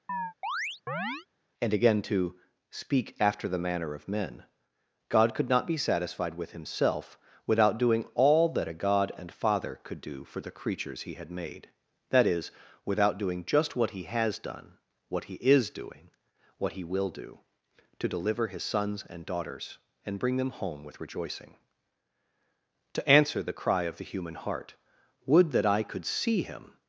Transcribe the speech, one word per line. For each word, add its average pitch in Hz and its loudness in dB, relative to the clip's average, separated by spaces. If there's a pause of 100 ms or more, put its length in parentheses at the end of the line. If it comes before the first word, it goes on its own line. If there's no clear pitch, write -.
(1600)
And 113 0
again 107 6
to 92 0 (340)
speak - -2
after 104 2
the 90 0
manner 87 -2
of 76 -12
men: 95 -4 (640)
God 113 4
could 127 -2
not 127 2
be 160 -2
satisfied 87 -2
with 85 -6
himself 87 -2 (280)
without 107 4
doing 113 2 (100)
all 151 4
that 95 -2
a 82 -8
God 98 2
and 87 -12
Father 98 -2
could 85 -8
do 69 -8
for - -8
the - -10
creatures - -6
he 85 -10
had 78 -12
made 87 -8 (400)
that 127 6
is, 85 2 (320)
without 101 2
doing 90 -2
just 156 0
what 117 2
he 92 -8
has 110 -2
done, - -12 (300)
what 87 -2
he 98 -10
is 123 4
doing, - -12 (480)
what 95 -2
he 92 -6
will 95 0
do, 58 -12 (580)
to 120 -2
deliver 104 0
his 92 -8
sons 104 -2
and 85 -10
daughters, 80 -6 (260)
and 101 -4
bring 127 0
them 131 0
home 78 -6
with 73 -16
rejoicing. 82 -8 (1400)
To - -4
answer 143 6
the 85 -4
cry 92 0
of 85 -2
the 95 -10
human 87 -6
heart, - -6 (500)
'Would 160 6
that 107 2
I 104 4
could 160 -6
see 220 0
him! 60 -10 (140)